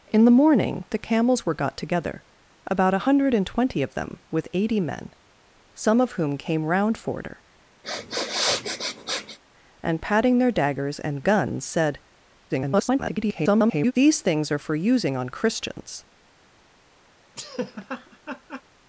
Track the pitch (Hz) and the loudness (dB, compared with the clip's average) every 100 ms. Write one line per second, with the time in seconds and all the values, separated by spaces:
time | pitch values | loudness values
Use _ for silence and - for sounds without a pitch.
0 | _ 214 233 240 311 262 - - - 214 | _ 6 8 8 8 4 2 -4 -6 -8
1 | - 226 240 247 - 151 143 - 156 175 | -2 0 2 0 -2 -4 -4 -4 -4 -4
2 | 107 - _ _ _ _ - 190 190 190 | -4 -10 _ _ _ _ -4 2 2 2
3 | 262 277 277 233 185 - 254 165 131 - | 2 4 4 2 0 0 0 0 -4 -4
4 | 76 - _ 160 - 180 214 214 156 - | -8 -12 _ -6 -2 -4 0 0 -2 -6
5 | - - _ _ _ _ _ - 226 233 | -12 -18 _ _ _ _ _ -2 2 4
6 | 247 - 151 143 - 160 156 185 208 226 | 2 0 -2 -2 -2 -2 0 0 0 -2
7 | - - - - _ _ _ _ - - | -6 -8 -10 -14 _ _ _ _ -12 -12
8 | - - - - - - - - - - | -8 -8 -6 -2 -2 -2 -4 -8 -8 -10
9 | - - - - _ _ _ _ - 165 | -8 -8 -8 -20 _ _ _ _ -4 -2
10 | - 208 247 247 254 196 143 139 139 147 | 0 2 4 4 4 2 0 0 -4 -4
11 | 156 143 143 208 135 131 - 175 156 135 | -6 -2 2 2 0 -4 -4 0 0 -2
12 | _ _ _ _ _ 135 135 196 - 269 | _ _ _ _ _ -4 2 0 2 -2
13 | - 170 208 - 156 208 220 156 233 254 | -2 -2 -4 0 2 4 4 2 0 4
14 | 285 302 - 156 147 147 - 156 196 254 | 4 4 0 0 0 -4 -2 -2 2 2
15 | 170 131 127 - 226 - - - - - | 0 -2 -6 -2 -2 -2 -8 -12 -14 -16
16 | _ _ _ _ _ _ _ _ _ _ | _ _ _ _ _ _ _ _ _ _
17 | _ _ _ - 587 539 226 - - 262 | _ _ _ -18 -14 -10 -10 -12 -14 -14
18 | - - - 254 _ 277 _ _ | -14 -20 -16 -16 _ -18 _ _